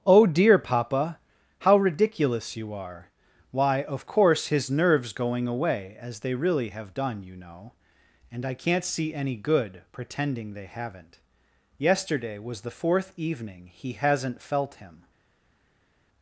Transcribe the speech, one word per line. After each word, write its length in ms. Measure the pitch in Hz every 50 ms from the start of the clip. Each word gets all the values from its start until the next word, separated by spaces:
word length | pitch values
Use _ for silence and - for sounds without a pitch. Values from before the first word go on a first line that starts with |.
| _
"Oh 200 | 170 185 208 226
dear, 320 | 185 147 170 196 226 208
papa, 600 | 180 - - 135 117 117 - 135 135 151 170 160 _ _ _ _ _ _ _ _ _
how 180 | - 190 202
ridiculous 800 | 202 196 190 156 147 214 214 - - 151 131 120 113 - - -
you 160 | 113 110 107 104
are! 380 | 101 95 90 90 87 90 _ _ _ _ _ _ _ _ _
Why, 320 | - 131 139 139 135 135 143
of 240 | - 143 131 -
course, 400 | - - 214 202 175 156 - -
his 240 | - 151 143 127 -
nerves 420 | 135 151 170 180 160 139 123 113 -
going 340 | - 123 120 123 123 123
away 480 | 123 120 123 156 170 131 104 95 95 107 -
as 220 | 113 123 117 107
they 120 | - 131 127
really 360 | 123 151 185 170 143 120 104
have 260 | 90 107 107 95 -
done, 260 | 135 135 131 113 101
you 140 | 92 92 92
know; 380 | 92 90 85 85 87 101 - _ _ _ _ _ _ _ _ _ _ _ _
and 120 | 120 120 120
I 120 | 131 131
can't 300 | - - 170 175 180 175
see 280 | - - - 160 156 156
any 220 | 147 139 135 127
good 480 | 107 101 147 156 143 117 98 95 90 - _
pretending 600 | - - 120 _ - - 147 143 131 117 110 107 101
they 120 | 101 98
haven't. 540 | 90 - 117 120 117 95 92 82 80 _ _ _ _ _ _ _ _ _ _ _ _ _
Yesterday 640 | _ 135 165 190 190 - - 160 127 117 113 104 101
was 220 | 107 120 120 101
the 100 | - 120
fourth 420 | - - - 165 175 190 185 - _
evening 540 | - 160 160 160 123 117 101 92 90 90 90
he 220 | _ - - 127 117
hasn't 480 | 107 143 143 143 135 127 131 120 -
felt 340 | - - 143 139 139 135 -
him..." 300 | - 104 87 82 82 _ _ _ _ _ _ _ _ _ _ _ _ _ _ _ _ _ _ _ _ _ _ _ _